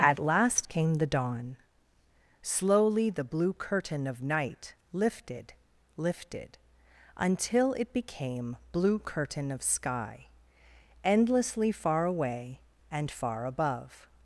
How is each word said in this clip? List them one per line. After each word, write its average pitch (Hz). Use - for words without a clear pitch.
At 143
last 175
came 160
the 156
dawn. 123
Slowly 214
the 151
blue 165
curtain 160
of 123
night 147
lifted, 185
lifted, -
until 240
it -
became 123
blue 196
curtain 147
of 131
sky, 120
endlessly 226
far 165
away 127
and 147
far 117
above. 131